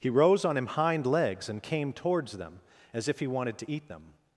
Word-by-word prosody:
He 130 - 0
rose 170 +10 +6
on 165 -6 +2
him 130 - 0
hind 155 +1 +1
legs 125 - +1
and 105 -1 -7
came 145 -2 -3
towards 165 -8 -1
them, 90 -2 -13 0.3
as 115 +5 -4
if 150 - 0
he 145 - -2
wanted 125 -4 -3
to - - -10
eat 150 0 -7
them. 80 - -18
135 Hz, 235 wpm, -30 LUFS, 110-155 Hz, 0.3 s, rose